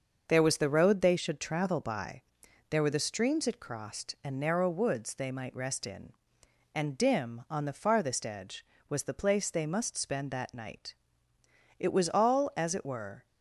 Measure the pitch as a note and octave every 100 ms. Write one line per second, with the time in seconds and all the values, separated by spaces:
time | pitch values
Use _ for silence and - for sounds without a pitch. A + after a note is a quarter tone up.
0 | _ _ - E3 D#3+ - D3+ D3+ F#3 G3+
1 | F3+ F3 - D3 - D#3+ F#3+ D#3+ A2+ G#2+
2 | - - _ _ - _ _ D#3 D3 D3
3 | - - A#3+ D#4 B3+ - - A2+ G#2+ -
4 | - - C#3+ C3+ D3+ F3 F#3 E3 A#3 B2+
5 | G#2+ - C3+ C3 B2+ B2 C3 - A2+ F#2
6 | - _ _ _ _ _ _ D#3 D3+ C3+
7 | B3+ G#3+ A#2+ A#2 - D3+ C#3+ - G#3 A3+
8 | D3 - A#2 G2+ F#2+ - _ _ _ D3
9 | - - G3+ G3+ - E3+ D#3 F#3+ A#3+ -
10 | - C#3 C#3+ B2+ B2 B2 A2 - - _
11 | _ _ _ _ _ _ _ _ F3+ F#3+
12 | E3 G3 A3+ C4 C#4+ - E3 F#3 C#3 B2
13 | G2+ F#2+ _ _